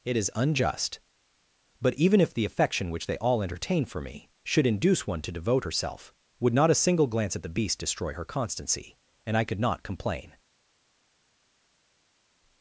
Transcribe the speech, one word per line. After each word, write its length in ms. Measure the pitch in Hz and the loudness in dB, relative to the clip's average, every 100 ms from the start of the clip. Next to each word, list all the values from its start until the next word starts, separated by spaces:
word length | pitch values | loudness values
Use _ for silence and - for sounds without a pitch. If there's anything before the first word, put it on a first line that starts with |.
It 140 | 123 120 | -2 -2
is 140 | 98 | -2
unjust. 640 | - 139 139 92 - - - _ _ _ _ _ _ _ _ | 0 0 2 0 0 -6 -8 _ _ _ _ _ _ _ _
But 120 | 127 | -2
even 260 | 127 175 202 | 2 4 6
if 120 | 170 | 4
the 120 | - | 2
affection 440 | 104 - 156 - 90 | -2 0 0 0 -4
which 180 | 82 - | -4 -4
they 100 | - | -2
all 240 | 120 120 | 0 0
entertain 440 | 95 87 - 180 | 0 -6 -2 0
for 160 | 127 85 | 0 -4
me 280 | 67 - _ _ | -8 -12 _ _
should 240 | - - 127 | 0 2 4
induce 380 | 101 170 190 | 4 4 2
one 160 | - 82 | 0 -4
to 80 | 87 | -4
devote 340 | 85 90 127 | -4 0 0
herself, 500 | 82 - 78 - - _ _ _ | 0 -4 -6 -10 -18 _ _ _
would 140 | 120 | 2
not 180 | 120 160 | 4 4
a 40 | |
single 320 | 151 - 175 139 | 4 4 2 2
glance 280 | 113 101 | 0 -2
at 80 | 92 | -4
the 60 | 87 | -6
Beast 300 | 85 104 - | -4 -2 -4
destroy 340 | 78 - 82 | -6 -4 -4
her 120 | 73 | -6
constancy, 720 | 82 135 113 - 76 - - _ _ _ | -6 -6 -6 -6 -6 -6 -8 _ _ _
and 120 | - 110 | -2 0
I 80 | |
could 140 | 113 95 | 0 -2
not 240 | 117 87 | -2 -2
complain. 500 | - 90 113 78 - _ _ _ _ _ _ _ _ _ _ _ _ _ _ _ _ _ _ _ _ _ _ _ | -6 -6 -4 -6 -10 _ _ _ _ _ _ _ _ _ _ _ _ _ _ _ _ _ _ _ _ _ _ _